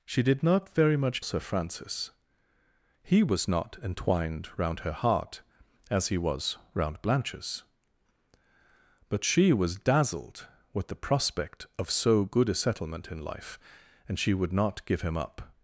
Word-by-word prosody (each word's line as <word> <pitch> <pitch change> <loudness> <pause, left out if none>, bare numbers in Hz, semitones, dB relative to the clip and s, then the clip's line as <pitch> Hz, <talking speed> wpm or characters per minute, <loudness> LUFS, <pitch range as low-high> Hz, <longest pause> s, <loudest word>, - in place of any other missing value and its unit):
She 125 - +1
did 135 +3 +3
not 190 +4 +4
very 155 -1 +5
much 130 -3 0
Sir - - -2
Francis; 90 -4 -4 0.9
he 195 +4 +6
was 185 - +2
not 85 -4 -2
entwined 85 -4 -2
round 80 -2 -2
her - - -4
heart, - - 0 0.5
as 95 -2 +2
he 95 - -1
was 85 -1 -1 0.2
round 75 0 -3
Blanche's; 125 +3 -1 1.5
but 105 0 -2
she 175 0 +6
was 90 - +1
dazzled 130 +6 +1 0.2
with - - -4
the - - -8
prospect - - -1
of - - -4
so 110 -3 +5
good 120 +6 +2
a - - +1
settlement 85 -9 -2
in 80 -3 -9
life, 75 - -10 0.5
and - - -3
she 100 - +3
would 90 -2 -1
not 100 +1 0
give - - 0
him 80 -1 -3
up. 80 - -8
100 Hz, 155 wpm, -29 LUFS, 85-135 Hz, 1.5 s, he